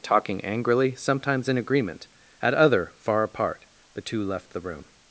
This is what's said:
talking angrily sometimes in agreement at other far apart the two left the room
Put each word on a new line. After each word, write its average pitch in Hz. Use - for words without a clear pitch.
talking 104
angrily 120
sometimes 135
in 131
agreement 113
at 120
other 135
far 110
apart 98
the 104
two 110
left 95
the 90
room 85